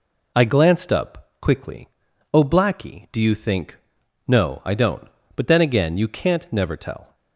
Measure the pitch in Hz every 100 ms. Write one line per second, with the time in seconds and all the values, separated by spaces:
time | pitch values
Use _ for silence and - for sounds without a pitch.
0 | _ _ _ 123 117 139 165 170 - 90
1 | - - - _ - 135 - 55 - _
2 | _ _ _ 151 139 170 202 - - 92
3 | _ 110 110 104 - 95 76 - _ _
4 | _ _ - 123 80 67 - 101 113 62
5 | - _ _ - - 170 160 120 82 87
6 | 110 - 185 170 - 107 87 78 - -
7 | - _ _